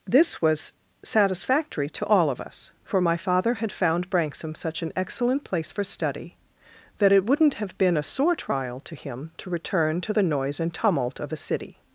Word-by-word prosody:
This 290 +8 +4
was 155 -1 +1 0.3
satisfactory 205 - +1
to - - -5
all 190 -7 +5
of 130 - -4
us, - - -10
for 190 - 0
my 170 -1 +2
father 185 +6 +1
had 220 -1 -3
found 175 0 0
Branksome 160 -3 -1
such 160 +2 -4
an 165 - -4
excellent 245 +9 0
place 165 -4 -3
for 205 - -2
study 195 - -4 0.6
that 200 -2 +5
it 195 0 +6
wouldn't 290 +3 +4
have 205 -2 -7
been 180 -3 +3
a 150 - 0
sore 285 - +1
trial 130 - -4
to 160 +3 -11
him 140 +3 -8
to 185 - -9
return 170 -1 0
to 215 - -2
the 215 -1 +3
noise 145 -4 0
and 165 0 -1
tumult 160 - 0
of 145 - -6
a - - -1
city. - - -4
180 Hz, 195 wpm, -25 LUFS, 155-205 Hz, 0.6 s, it